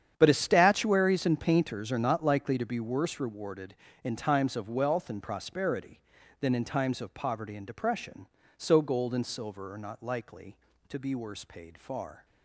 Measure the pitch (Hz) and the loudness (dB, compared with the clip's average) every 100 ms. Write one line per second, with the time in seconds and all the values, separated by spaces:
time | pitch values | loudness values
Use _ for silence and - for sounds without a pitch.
0 | _ _ 156 135 - 185 185 208 220 196 | _ _ 6 6 6 8 8 6 2 4
1 | 190 190 180 156 - 165 160 104 107 123 | 4 4 2 2 4 4 2 -6 -4 0
2 | 120 165 156 143 143 131 110 120 113 127 | 2 2 2 2 0 -2 -2 -4 -2 -2
3 | 165 - 127 104 101 95 95 - - _ | -2 -4 -6 -6 -10 -10 -14 -18 -20 _
4 | 127 113 - 143 135 120 101 120 139 170 | -6 -4 2 2 2 -4 -6 -2 0 -2
5 | - 104 - 101 - 180 190 110 - - | -4 -10 -8 -8 -8 -6 -4 -4 -8 -20
6 | _ _ - _ 139 123 117 139 131 123 | _ _ -20 _ -2 0 0 -2 -2 -4
7 | 120 - 135 113 104 104 98 - 226 233 | -8 -6 -6 -6 -8 -10 -12 -4 -2 -2
8 | - - 98 _ _ _ - 160 143 127 | -8 -16 -20 _ _ _ 4 4 4 -2
9 | 123 123 120 - 107 98 95 104 104 110 | 0 -2 -4 -6 -10 -10 -12 -10 -12 -10
10 | 117 123 - 90 90 - _ _ _ 139 | -6 -6 -8 -18 -18 -20 _ _ _ -8
11 | 135 131 110 104 - 90 82 82 - 131 | -4 -4 -6 -12 -14 -16 -18 -20 -10 -8
12 | 85 - _ _ | -8 -14 _ _